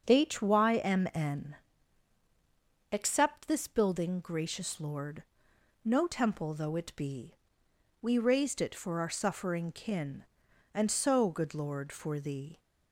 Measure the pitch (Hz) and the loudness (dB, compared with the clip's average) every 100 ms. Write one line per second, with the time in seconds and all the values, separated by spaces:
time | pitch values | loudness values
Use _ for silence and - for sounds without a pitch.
0 | - 262 311 - 202 208 220 226 190 190 | 6 6 6 0 4 6 6 2 2 0
1 | 185 160 147 143 143 147 _ _ _ _ | 0 -2 -2 -4 -8 -16 _ _ _ _
2 | _ _ _ _ _ _ _ _ _ 208 | _ _ _ _ _ _ _ _ _ -4
3 | - - 302 - - 311 - - 202 180 | 0 4 2 2 -2 -2 0 2 2 2
4 | 170 180 170 165 165 - 180 - 151 147 | -2 -4 -4 -4 -4 -6 -8 -6 -6 -6
5 | 147 147 - _ _ _ _ _ 220 254 | -8 -12 -18 _ _ _ _ _ 2 2
6 | 339 - 233 - 156 151 156 165 175 - | 2 2 0 0 -6 -4 -2 -4 -6 -8
7 | 143 135 135 _ _ _ _ _ _ _ | -6 -6 -12 _ _ _ _ _ _ _
8 | 226 240 233 262 285 - 147 - - 170 | 0 2 4 4 2 -2 -4 -4 -6 -4
9 | 165 - 202 - 185 175 170 - - 190 | -4 0 -2 -2 -4 -2 -4 -8 -6 -4
10 | 143 135 - _ _ _ _ - 214 - | -4 -8 -16 _ _ _ _ -2 0 2
11 | 285 262 208 160 156 151 147 143 143 - | 4 4 4 0 -4 -2 -4 -4 -8 -8
12 | 160 147 143 139 143 165 _ _ _ | -6 -4 -4 -6 -10 -16 _ _ _